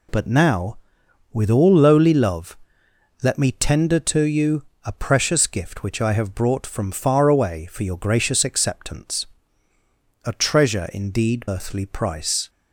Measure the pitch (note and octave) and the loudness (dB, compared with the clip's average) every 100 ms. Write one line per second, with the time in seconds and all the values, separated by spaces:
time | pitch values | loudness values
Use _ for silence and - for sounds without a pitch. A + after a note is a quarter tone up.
0 | _ G#2+ G2+ B2+ E3 F#2+ F2+ - _ _ | _ -4 0 2 2 2 -4 -10 _ _
1 | _ _ _ A2+ G#2 A#2 F3+ F3+ C#3+ D3+ | _ _ _ -2 2 4 6 6 8 6
2 | E3 D#3 G#2+ E2+ F2 - - _ _ _ | 6 4 0 -2 -10 -20 -20 _ _ _
3 | _ _ B2+ C3+ C3+ - - D3 D#3+ E3 | _ _ -2 0 -2 0 0 2 2 0
4 | - D#3 D3+ D3+ D3+ D3+ - _ - - | 0 0 0 0 0 -2 -6 _ -14 -10
5 | - C#3 - E3 - G2+ E2+ - G2+ - | 0 0 2 -2 -2 -4 -10 -10 -10 -4
6 | A2+ G#2+ G#2 - A#2+ C3 - - G2 - | 0 0 -2 -2 -2 -2 -6 -8 -6 -4
7 | C#3 C3 D3 C#3+ G2+ E2 E2+ - G2 F2+ | 0 2 4 2 0 -4 -12 -8 -6 -4
8 | G2+ A#2 - C3 C3 - - - - - | -2 0 0 -2 -2 -2 -4 -6 -14 -16
9 | - - - _ _ _ _ _ _ _ | -10 -10 -10 _ _ _ _ _ _ _
10 | _ _ - - - D#3 C#3 G2+ E2+ G2 | _ _ -10 -6 0 4 2 0 -6 -6
11 | G2 G#2+ A2+ A#2+ A2 F#2+ - G2+ F#2+ - | -4 0 0 -2 -4 -6 -6 -8 -8 -6
12 | G#2+ D#2 - - - _ _ | -6 -4 -6 -6 -6 _ _